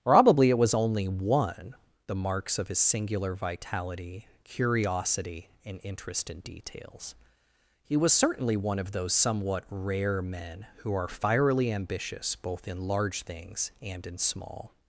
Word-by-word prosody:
Probably 205 Hz, -, +9 dB
it 125 Hz, -, +4 dB
was 120 Hz, -2 st, +4 dB
only 110 Hz, -3 st, +1 dB
one 100 Hz, +10 st, -1 dB, 0.3 s
the -, -, -5 dB
marks 95 Hz, 0 st, -2 dB
of -, -, -4 dB
his -, -, -1 dB
singular 105 Hz, -4 st, +2 dB
vitality, 90 Hz, +1 st, -7 dB, 0.2 s
curiosity, 95 Hz, -7 st, -1 dB
and 95 Hz, -3 st, -12 dB
interest 100 Hz, -1 st, -5 dB
in -, -, -11 dB
details. -, -, -13 dB, 0.7 s
He 150 Hz, -, -3 dB
was 165 Hz, +2 st, +6 dB
certainly 195 Hz, -, +4 dB
one 100 Hz, -1 st, -2 dB
of 95 Hz, +1 st, -7 dB
those 90 Hz, -1 st, -2 dB
somewhat 100 Hz, -5 st, +2 dB
rare 100 Hz, 0 st, -2 dB
men 90 Hz, +2 st, -10 dB
who 105 Hz, -3 st, -5 dB
are 90 Hz, -2 st, -2 dB
fierily 125 Hz, +2 st, +2 dB
ambitious 95 Hz, -4 st, -4 dB
both 90 Hz, +2 st, -9 dB
in 95 Hz, 0 st, -7 dB
large 100 Hz, -1 st, -2 dB
things 90 Hz, +4 st, -6 dB
and 95 Hz, -4 st, -10 dB
in 85 Hz, +1 st, -11 dB
small. 85 Hz, -, -3 dB
100 Hz, 145 wpm, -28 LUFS, 90-110 Hz, 0.7 s, Probably